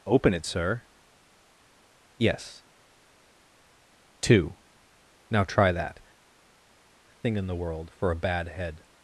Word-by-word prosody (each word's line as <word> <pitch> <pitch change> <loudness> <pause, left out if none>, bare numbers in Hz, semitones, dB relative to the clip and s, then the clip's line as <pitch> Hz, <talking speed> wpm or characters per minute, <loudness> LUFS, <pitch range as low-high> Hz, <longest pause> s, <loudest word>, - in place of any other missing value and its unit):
"Open - - +6
it, 85 -2 -4
sir?" 105 +7 -2 1.3
"Yes. - - -1 1.6
Two. - - +6 0.7
Now 110 -3 +4
try 95 -1 +4
that. 85 -2 -5 1.2
Thing 115 -4 0
in 95 -2 -3
the 90 - -4
world 85 -1 -7
for 85 - -1
a - - -3
bad 85 -1 -2
head." 85 -2 -9
90 Hz, 105 wpm, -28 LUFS, 85-100 Hz, 1.6 s, Open